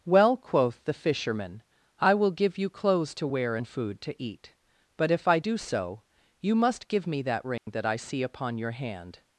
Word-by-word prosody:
"Well," 195 +7 +8
quoth 125 - +1
the 155 - -1
fisherman, 110 - -2 0.4
"I 190 +1 +7
will 205 -1 +4
give 190 +1 0
you 195 -1 -2
clothes 180 -8 +1
to 155 - -4
wear 125 -5 -1
and 115 +1 -5
food 105 -6 -6
to 145 -3 -8
eat, 110 -5 -11 0.4
but 160 0 +1
if 170 +1 +1
I 170 -2 +7
do 220 +7 -1
so 95 - -5 0.4
you 200 +4 +1
must 235 +1 +2
give 205 -4 0
me 145 -5 -2
that 125 -2 -2
ring 120 -4 -6
that 110 +1 -5
I 110 0 +2
see 130 +4 -6
upon 125 -2 -4
your 115 +1 -4
hand. 100 -9 -10
135 Hz, 205 wpm, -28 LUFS, 115-190 Hz, 0.4 s, Well